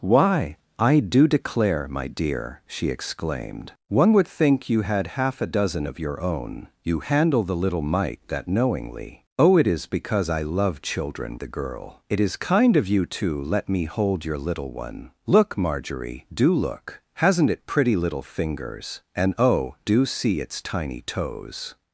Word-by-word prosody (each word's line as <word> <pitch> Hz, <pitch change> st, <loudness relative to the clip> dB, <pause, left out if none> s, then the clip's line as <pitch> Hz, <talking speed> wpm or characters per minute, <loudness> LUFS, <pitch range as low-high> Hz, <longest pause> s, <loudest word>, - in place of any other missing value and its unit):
"Why, 190 Hz, -, +4 dB, 0.2 s
I 135 Hz, +7 st, +6 dB
do 145 Hz, +1 st, +6 dB
declare, 105 Hz, -, 0 dB
my 70 Hz, 0 st, -5 dB
dear," -, -, -5 dB
she -, -, -4 dB
exclaimed, 75 Hz, -6 st, -6 dB
"one 190 Hz, +10 st, +6 dB
would 195 Hz, -5 st, +6 dB
think 140 Hz, -4 st, +2 dB
you 115 Hz, -3 st, +2 dB
had 100 Hz, -1 st, -2 dB
half 130 Hz, 0 st, -2 dB
a -, -, -2 dB
dozen 100 Hz, -8 st, -1 dB
of 75 Hz, -, -9 dB
your 75 Hz, -3 st, -5 dB
own, 85 Hz, -3 st, -5 dB
you 85 Hz, -1 st, -2 dB
handle 145 Hz, -4 st, +3 dB
the 95 Hz, -1 st, -3 dB
little 85 Hz, -2 st, -1 dB
mite 75 Hz, +2 st, -2 dB
that -, -, -5 dB
knowingly!" 115 Hz, +8 st, -2 dB
"Oh, 185 Hz, +3 st, +8 dB
it 155 Hz, -, +5 dB
is 85 Hz, -3 st, 0 dB
because 100 Hz, -5 st, -2 dB
I 80 Hz, -1 st, -1 dB
love 85 Hz, +1 st, -1 dB
children," -, -, -5 dB
the -, -, -9 dB
girl. 65 Hz, -2 st, -9 dB
"It 105 Hz, -, 0 dB
is 100 Hz, -3 st, +1 dB
kind 225 Hz, +6 st, +4 dB
of -, -, +4 dB
you 95 Hz, -2 st, +1 dB
to 80 Hz, -9 st, -3 dB
let 90 Hz, +9 st, -2 dB
me 95 Hz, -4 st, -1 dB
hold 95 Hz, -1 st, -1 dB
your 80 Hz, -2 st, -4 dB
little 70 Hz, -2 st, -5 dB
one. -, -, -11 dB, 0.2 s
Look, 210 Hz, -, +5 dB
Marjorie, 65 Hz, -7 st, -4 dB
do -, -, +4 dB
look; -, -, -4 dB
hasn't 175 Hz, -2 st, +4 dB
it -, -, -4 dB
pretty 125 Hz, -7 st, +2 dB
little 85 Hz, -6 st, -2 dB
fingers; 80 Hz, -3 st, -7 dB
and 95 Hz, +1 st, +1 dB
oh, 65 Hz, -1 st, +2 dB
do 115 Hz, +6 st, +4 dB
see -, -, -1 dB
its -, -, -7 dB
tiny 65 Hz, -5 st, -5 dB
toes!" -, -, -7 dB
95 Hz, 170 wpm, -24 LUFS, -, 0.2 s, Oh